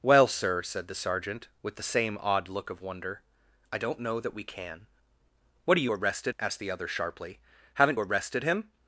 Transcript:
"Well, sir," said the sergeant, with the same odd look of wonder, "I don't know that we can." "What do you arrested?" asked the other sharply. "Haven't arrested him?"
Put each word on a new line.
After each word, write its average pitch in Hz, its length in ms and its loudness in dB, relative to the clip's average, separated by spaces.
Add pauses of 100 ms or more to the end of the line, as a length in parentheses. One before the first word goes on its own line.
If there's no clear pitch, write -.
"Well, 135 240 10
sir," 92 360 0
said 90 240 -8
the 95 80 -10
sergeant, 95 520 -4 (140)
with 104 140 -8
the - 80 -10
same 110 360 0
odd 98 300 2
look 95 200 -6
of 92 120 -10
wonder, 92 400 -8 (500)
"I 113 60 -4
don't 113 220 -2
know 117 200 -2
that 117 140 -4
we 107 100 -8
can." 90 440 -12 (800)
"What 180 100 6
do 170 60 2
you 123 100 0
arrested?" 101 480 -2
asked 101 200 -4
the 98 120 -6
other 90 160 -6
sharply. 85 540 -6 (340)
"Haven't 143 240 4
arrested 101 440 -2
him?" 185 280 -2 (160)